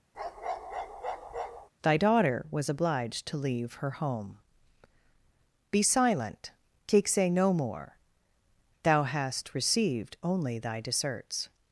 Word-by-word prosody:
Thy 155 Hz, -1 st, +5 dB
daughter 205 Hz, -, +4 dB
was 150 Hz, -1 st, -3 dB
obliged 145 Hz, -7 st, -1 dB
to 160 Hz, -, -5 dB
leave 125 Hz, -3 st, -3 dB
her 140 Hz, -, -5 dB
home 125 Hz, -, -5 dB, 1.3 s
Be 205 Hz, +1 st, +4 dB
silent; 250 Hz, +1 st, +3 dB, 0.3 s
take 205 Hz, -3 st, +5 dB
say 190 Hz, -3 st, +4 dB
no 185 Hz, +2 st, +4 dB
more; 135 Hz, -10 st, -4 dB, 0.9 s
thou 150 Hz, -2 st, +5 dB
hast 135 Hz, 0 st, -3 dB
received 135 Hz, -, +1 dB
only 170 Hz, -10 st, -1 dB
thy 115 Hz, -1 st, -6 dB
deserts.' 120 Hz, +2 st, -2 dB
145 Hz, 100 wpm, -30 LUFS, 125-185 Hz, 1.3 s, Thy